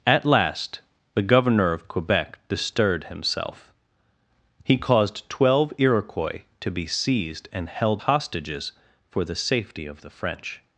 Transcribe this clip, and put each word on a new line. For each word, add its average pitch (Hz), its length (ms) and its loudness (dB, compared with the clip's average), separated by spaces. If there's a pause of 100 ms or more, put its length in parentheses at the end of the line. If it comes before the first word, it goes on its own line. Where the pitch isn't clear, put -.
At 143 200 4
last 110 560 0 (320)
the 107 80 2
Governor 110 520 4
of 82 140 -8
Quebec 85 600 -2
bestirred 95 580 -2
himself: - 680 -8 (920)
he 131 140 4
caused 110 520 2
twelve 139 480 2
Iroquois 98 680 0 (180)
to 104 100 -4
be 87 160 -6
seized 85 640 -4
and 87 180 -6
held 107 320 0
hostages 80 760 -4 (360)
for 92 160 -2
the 82 100 -6
safety 101 520 -4
of 73 140 -14
the 76 80 -18
French. - 520 -8 (160)